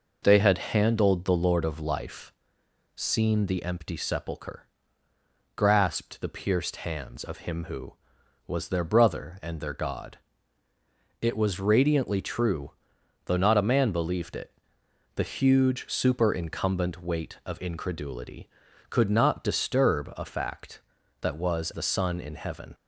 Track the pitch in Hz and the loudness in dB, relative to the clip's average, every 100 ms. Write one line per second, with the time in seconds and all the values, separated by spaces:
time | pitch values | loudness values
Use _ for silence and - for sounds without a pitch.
0 | _ _ - 101 101 92 - 107 110 110 | _ _ 6 6 6 4 0 2 2 4
1 | 101 92 92 90 90 87 80 78 78 73 | 4 4 2 2 4 2 0 -4 -4 -4
2 | - - - _ _ _ _ _ _ - | -6 -14 -18 _ _ _ _ _ _ -10
3 | - - 110 107 98 92 90 90 - 82 | -4 0 2 2 2 -2 -2 -6 -6 -8
4 | - 80 - 76 - - _ _ _ _ | -4 -4 -4 -8 -10 -14 _ _ _ _
5 | _ _ _ _ _ - 104 104 95 - | _ _ _ _ _ 2 4 6 4 -2
6 | - - 87 - - 92 - - 87 76 | -12 -10 -10 -6 -2 0 -2 -8 -6 -6
7 | 62 60 - 80 - 85 82 69 64 - | -8 -10 -10 -8 -6 -6 -4 -8 -8 -16
8 | _ _ _ _ - 85 - 90 85 110 | _ _ _ _ -6 -6 -2 -2 2 6
9 | 117 69 - 90 82 82 76 71 71 64 | 6 4 -10 -10 -8 -4 -6 -4 -4 -4
10 | 52 - _ _ _ _ _ _ _ _ | -10 -16 _ _ _ _ _ _ _ _
11 | _ _ 117 110 107 90 98 110 139 147 | _ _ -2 2 0 0 4 4 4 2
12 | - 101 - - 120 78 69 _ _ _ | 0 -2 -2 -2 0 0 -6 _ _ _
13 | _ _ - 90 98 107 101 135 127 85 | _ _ -2 2 4 4 4 2 2 0
14 | 82 90 87 - - _ _ _ _ _ | -2 -2 -4 -10 -12 _ _ _ _ _
15 | _ - 101 - 135 135 131 127 - - | _ -6 -6 2 4 6 4 0 -6 0
16 | 127 123 110 90 82 - 95 92 90 87 | 0 4 2 2 -4 0 0 2 -2 -4
17 | 87 82 80 - - 87 90 82 95 80 | -4 -4 -4 -10 -10 -6 -6 -4 -6 -4
18 | 73 62 60 76 - _ _ - _ - | -6 -8 -10 -12 -16 _ _ -20 _ 0
19 | 104 104 143 - 107 - - 127 131 76 | 2 4 2 0 -4 -4 -2 2 2 2
20 | 71 - - - 64 - - - _ _ | -4 -10 -8 -6 -6 -8 -18 -20 _ _
21 | _ _ 92 76 87 82 82 - - - | _ _ -6 -2 -2 -2 -4 -6 -4 -2
22 | 92 87 67 78 92 80 76 78 | -2 -2 -6 -8 -8 -8 -14 -16